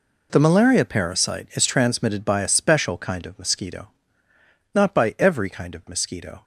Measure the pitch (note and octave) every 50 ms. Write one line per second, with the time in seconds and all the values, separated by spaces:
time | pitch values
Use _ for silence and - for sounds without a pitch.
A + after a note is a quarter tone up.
0 | _ _ _ _ _ _ - D3+ D3 D#3+ E3+ G3 A#3 B3+ C4 F#3 B2+ - - A2
1 | F2+ E2+ F#2 - - - F#2 F2 F#2+ _ - - - - - C#3+ B2 A#2+ A#2+ -
2 | - A2+ G#2 G2+ G2+ - G2+ G2+ G2 F2+ - - _ - D#3+ D3 - - F2+ -
3 | - - F#2 F2+ E2+ F2 F#2 - F2+ - - - G#2 F2+ F2+ F2 - _ _ _
4 | _ _ _ _ _ _ _ _ _ _ _ _ _ _ _ G3+ G3+ F#3+ _ C#3
5 | A#2+ G#2+ - - D#3 F#3+ E3+ B2+ G2 F#2 - - F2+ F2+ E2 E2 _ - E2+ -
6 | - - F#2 F2 E2 E2 E2+ G2+ _